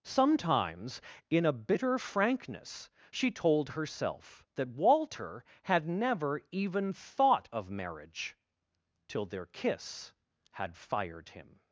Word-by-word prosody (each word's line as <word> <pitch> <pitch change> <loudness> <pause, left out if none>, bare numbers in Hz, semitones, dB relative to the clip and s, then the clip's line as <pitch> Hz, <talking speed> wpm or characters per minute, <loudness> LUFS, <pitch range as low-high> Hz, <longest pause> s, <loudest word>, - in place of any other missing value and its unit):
Sometimes 160 - +2 0.3
in 165 +1 +4
a 155 - +5
bitter 255 - +1
frankness 225 +2 -1 0.2
she 255 -2 +1
told 150 -7 +3
herself 155 +2 -6
that 135 -2 -2
Walter 275 - +2 0.2
had 170 -4 +3
never 170 - 0
even 195 +1 -1
thought 270 +7 +3
of 110 -5 -6
marriage 85 -5 -7 0.7
till 105 - -4
their 90 -1 -8
kiss - - -5 0.4
had 85 - -7
fired 85 -3 -5
him. - - -20
155 Hz, 115 wpm, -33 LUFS, -, 0.7 s, a